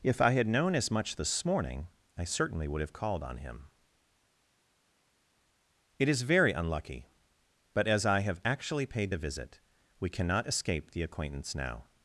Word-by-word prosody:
If 130 -2 +2
I 120 - +8
had 120 -3 +3
known 145 +12 +3
as 145 -7 +2
much 110 -1 -1
this - - 0
morning, 65 +6 -1 0.3
I 85 - -4
certainly 80 -2 -1
would 75 +1 -3
have 75 0 -5
called 100 -1 -3
on 65 -3 -9
him. - - -13 2.3
It 135 +2 +3
is 140 -5 +4
very 175 +3 +6
unlucky; 80 -3 -5 0.7
but 105 +1 +2
as 105 -1 +4
I 100 -1 +5
have 100 -4 -3
actually 135 +3 -1
paid 105 -6 -3
the 100 - -2
visit, 75 - -8 0.4
we - - -2
cannot 90 -1 0
escape 75 0 -1
the 85 - -4
acquaintance 75 -4 -6
now." 60 -3 -6
100 Hz, 165 wpm, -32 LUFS, 75-120 Hz, 2.3 s, I